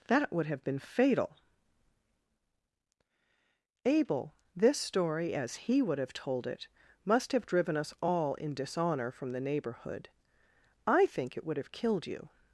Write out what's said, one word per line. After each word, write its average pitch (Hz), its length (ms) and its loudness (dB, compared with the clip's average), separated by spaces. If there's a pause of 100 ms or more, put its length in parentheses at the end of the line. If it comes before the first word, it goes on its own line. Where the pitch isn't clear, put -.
That 277 260 2
would 165 140 0
have 147 160 -4
been 139 160 -2
fatal! 240 560 2 (2500)
Abel, 240 500 2 (200)
this 233 240 4
story, 170 540 -2
as - 340 -6
he 269 140 4
would 165 160 0
have 131 160 -4
told 127 340 -4
it, - 200 -8 (380)
must 226 260 2
have 240 140 0
driven 175 320 2
us 147 240 -4
all 170 340 0
in 147 180 -6
dishonor 139 580 -2
from 131 200 -8
the 127 100 -4
neighborhood. 135 680 -6 (760)
I 320 200 6
think - 320 -4
it - 80 -10
would 156 120 -4
have 135 140 -8
killed 214 360 -2
you. - 220 -10 (240)